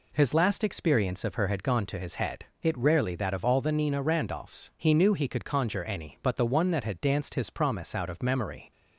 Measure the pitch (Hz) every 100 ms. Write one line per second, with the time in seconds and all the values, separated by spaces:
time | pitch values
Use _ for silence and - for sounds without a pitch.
0 | _ - 143 156 190 - 208 - 165 127
1 | 95 90 104 - 98 98 135 120 104 90
2 | 87 - 98 - - _ 160 143 131 160
3 | 101 87 95 92 117 131 139 151 151 139
4 | 139 165 101 76 - - - _ 160 151
5 | 196 160 135 120 - 143 117 98 87 95
6 | 78 - 131 - 117 139 180 165 113 92
7 | 139 143 - - 120 - 147 101 82 104
8 | 87 85 123 131 92 78 - _ _